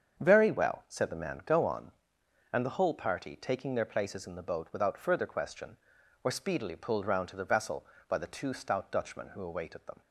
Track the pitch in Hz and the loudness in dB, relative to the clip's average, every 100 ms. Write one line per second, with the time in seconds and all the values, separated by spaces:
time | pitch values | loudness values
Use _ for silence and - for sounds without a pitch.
0 | _ _ 143 214 220 127 69 - _ - | _ _ 8 8 8 4 2 0 _ -2
1 | 104 82 78 67 - 156 107 58 60 _ | 0 0 -6 -6 2 2 4 -2 -8 _
2 | _ _ _ _ _ 120 123 - 185 117 | _ _ _ _ _ -2 0 2 0 2
3 | 87 90 - 71 - 127 139 123 107 110 | -2 -2 -6 -10 -4 -4 0 -2 0 -2
4 | 101 98 - 90 87 85 82 98 101 - | -2 -6 -10 -10 -4 -4 -4 0 0 0
5 | - 170 107 - 76 - 69 110 _ _ | 0 0 0 -2 -4 -8 -14 -14 _ _
6 | _ _ 127 - - 160 101 82 - 107 | _ _ -4 -2 -2 -2 -2 -6 -2 0
7 | 98 95 90 95 92 110 - 71 - - | 2 0 0 -6 0 0 2 -8 -8 -20
8 | _ 90 85 - 139 127 - 98 - 101 | _ -2 -2 -6 -6 -6 -2 -2 0 -4
9 | - - - - 90 85 80 - - - | -2 -12 -12 -10 -6 -6 -8 -12 -16 -18
10 | _ | _